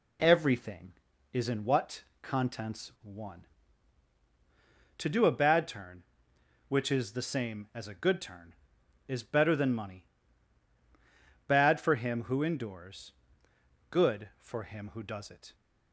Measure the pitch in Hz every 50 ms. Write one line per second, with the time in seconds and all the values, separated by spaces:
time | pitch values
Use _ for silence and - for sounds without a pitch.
0 | _ _ _ _ 160 165 175 170 156 143 123 117 - 110 98 87 90 92 - _
1 | _ _ _ _ _ _ - 127 113 120 120 107 104 110 135 165 - - - -
2 | - _ _ _ - - - 131 127 120 - - 110 110 107 - - - - _
3 | - 104 98 104 110 98 85 87 90 _ _ _ _ _ _ _ _ _ _ _
4 | _ _ _ _ _ _ _ _ _ _ _ _ _ _ _ _ _ _ _ -
5 | - 156 151 226 233 170 127 117 143 147 160 165 156 - - 104 95 90 90 90
6 | _ _ _ _ _ _ _ _ _ _ _ _ _ _ 135 139 135 - 143 131
7 | 120 101 - 123 120 - - 135 123 117 110 104 104 _ _ 120 104 104 101 -
8 | - 185 185 180 - - 92 87 85 87 - _ _ _ _ _ _ _ _ _
9 | _ - 135 120 117 _ - 147 151 160 165 139 143 131 123 113 104 98 92 92
10 | _ _ _ _ _ _ _ _ _ _ _ _ _ _ _ _ _ _ _ _
11 | _ _ _ _ _ _ _ _ _ - 143 139 143 147 160 156 - 165 151 117
12 | 117 120 120 120 113 92 131 139 151 165 170 127 117 104 95 87 87 95 98 -
13 | - - _ _ _ _ _ _ _ _ _ _ _ _ _ _ _ _ - 170
14 | 180 135 110 104 110 101 _ _ _ - - 117 101 - 110 107 101 104 - 113
15 | 107 95 110 101 101 - - _ - - _ _ _ _ _ _ _ _